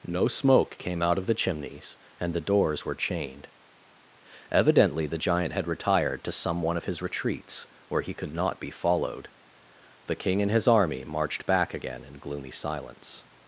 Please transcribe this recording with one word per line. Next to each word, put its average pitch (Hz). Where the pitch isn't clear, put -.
No 90
smoke 120
came 90
out 87
of 95
the 113
chimneys, 76
and 87
the 82
doors 85
were 71
chained. 69
Evidently 95
the 78
giant 87
had 85
retired 82
to 87
some 85
one 85
of 85
his 90
retreats, -
where 78
he 92
could 73
not 85
be 71
followed. 71
The 82
king 92
and 101
his 110
army 85
marched 76
back 92
again 65
in 69
gloomy 71
silence. 67